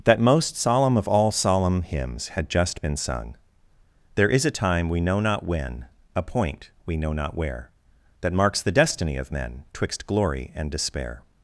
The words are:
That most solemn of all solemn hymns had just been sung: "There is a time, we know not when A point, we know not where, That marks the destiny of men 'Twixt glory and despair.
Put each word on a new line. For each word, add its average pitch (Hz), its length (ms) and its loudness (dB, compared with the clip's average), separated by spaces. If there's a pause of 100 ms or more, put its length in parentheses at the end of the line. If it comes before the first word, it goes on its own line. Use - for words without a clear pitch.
That 110 160 6
most 131 380 4
solemn 127 400 2
of 98 120 0
all 104 220 4
solemn 92 520 2
hymns 64 480 -6
had 80 180 -4
just - 320 0
been 73 160 -2
sung: 58 400 -8 (800)
"There 101 140 4
is 131 160 2
a 151 40 2
time, 87 380 0
we 85 120 0
know 92 200 2
not 107 240 -2
when 67 420 -4 (300)
A 92 60 -2
point, - 480 -4 (160)
we 85 100 -2
know 78 160 -2
not 76 240 -4
where, 71 340 -6 (520)
That 87 100 0
marks 98 300 2
the 98 100 0
destiny 87 440 2
of 65 160 -6
men 64 320 -6 (100)
'Twixt - 320 -6
glory 87 480 0
and 76 180 -4
despair. 64 500 -6 (220)